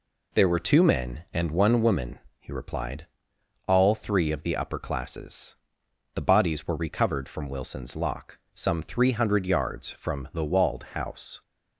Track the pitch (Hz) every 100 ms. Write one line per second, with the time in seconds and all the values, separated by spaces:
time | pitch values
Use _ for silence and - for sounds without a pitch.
0 | _ _ _ - 95 87 - 147 175 82
1 | 62 64 - 87 85 80 104 120 113 87
2 | 60 52 - _ - 67 - 69 58 69
3 | - _ _ _ _ _ - 92 98 110
4 | - 98 78 76 85 78 - 73 - 67
5 | 64 55 52 - - - _ _ _ _
6 | _ - 71 98 87 78 - 78 82 -
7 | 113 73 65 - 71 67 65 71 64 78
8 | 82 - - - _ - - 85 - -
9 | 127 113 113 104 90 82 60 58 - -
10 | - 71 67 82 76 92 82 62 - 80
11 | 60 - - - _ _ _